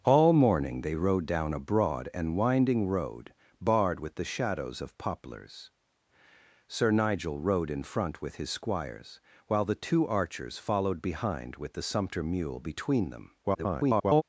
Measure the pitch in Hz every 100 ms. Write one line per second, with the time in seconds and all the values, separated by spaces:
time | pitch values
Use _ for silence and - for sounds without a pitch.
0 | - 143 160 160 123 82 69 64 78 80
1 | 92 95 82 85 78 73 67 107 95 65
2 | 65 85 82 87 117 131 127 117 95 95
3 | 69 57 62 _ _ _ 95 113 95 80
4 | 78 - 87 - 117 82 64 64 - -
5 | 107 - 65 55 50 - - _ _ _
6 | _ _ _ _ _ _ _ - 117 107
7 | 107 95 82 71 85 95 78 71 67 120
8 | 87 76 71 - 73 - 117 92 69 55
9 | - - _ - _ 107 104 104 - 165
10 | 151 104 87 - 62 - - 104 98 85
11 | 92 80 110 73 62 65 73 - - 107
12 | 95 - 80 90 78 62 80 - - 135
13 | 80 58 50 _ - 98 98 76 139 110
14 | 98 151